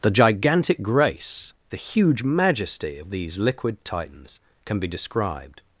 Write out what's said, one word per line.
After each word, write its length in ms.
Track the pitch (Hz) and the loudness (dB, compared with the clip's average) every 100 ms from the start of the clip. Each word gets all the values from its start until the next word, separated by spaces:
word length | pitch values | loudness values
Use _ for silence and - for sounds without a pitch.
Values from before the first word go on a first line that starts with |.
The 60 | 113 | 4
gigantic 720 | 104 113 101 143 170 165 175 | 6 6 6 2 2 2 0
grace, 720 | 101 127 143 69 - - - _ _ | 2 2 2 0 -10 -10 -12 _ _
the 80 | - | -12
huge 460 | - 220 185 120 | -2 2 4 2
majesty 760 | 127 165 190 120 95 - 78 71 | 0 2 2 0 -4 -6 -8 -8
of 140 | 82 | -8
these 260 | 98 85 90 | -6 -6 0
liquid 400 | 113 131 120 107 | -2 0 -4 -6
Titans 540 | - 87 78 73 67 - _ _ | -8 -6 -8 -14 -18 -20 _ _
can 140 | - 104 | -6 -4
be 80 | 90 | -2
described. 760 | 85 - 117 101 73 69 - _ _ | -4 -4 -2 -2 -6 -12 -20 _ _